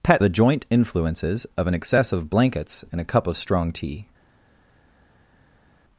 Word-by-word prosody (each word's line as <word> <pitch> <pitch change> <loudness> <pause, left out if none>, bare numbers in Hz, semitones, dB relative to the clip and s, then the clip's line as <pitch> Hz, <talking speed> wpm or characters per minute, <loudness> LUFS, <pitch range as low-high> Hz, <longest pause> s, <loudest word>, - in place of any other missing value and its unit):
Pet - - +5
the 100 0 +4
joint 120 - +2
influences 95 -3 0
of 90 -1 -1
an 90 - +1
excess 95 +7 +3
of 80 -5 -5
blankets 115 -8 0
and 85 - -6
a 85 - -8
cup - - +1
of - - -3
strong 85 -4 -2
tea. 80 +5 -10
90 Hz, 150 wpm, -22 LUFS, 85-115 Hz, -, Pet